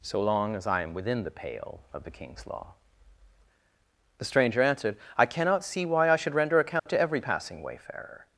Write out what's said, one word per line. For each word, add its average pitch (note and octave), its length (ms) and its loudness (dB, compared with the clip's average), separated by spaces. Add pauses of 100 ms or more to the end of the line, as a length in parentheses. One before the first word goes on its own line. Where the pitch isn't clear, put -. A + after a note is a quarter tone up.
"So - 200 -2
long G#2 340 0
as F#2 100 -8
I F#2 160 2
am E2 140 -6
within G#2+ 280 -2
the D#2+ 140 -8
pale - 440 -10 (120)
of C#2+ 100 -10
the - 80 -12
king's - 360 -16
law," - 260 -10 (1400)
the B2 80 -8
stranger A#2+ 340 4
answered, C3 380 2 (180)
"I A#2+ 120 6
cannot F3+ 360 0
see F#3 220 -4
why E3 240 4
I D#3+ 60 8
should D#3 180 -2
render D3+ 260 4
account D#3 300 0
to - 100 2
every D#3 220 2
passing F2 440 -4
wayfarer." - 600 -12 (120)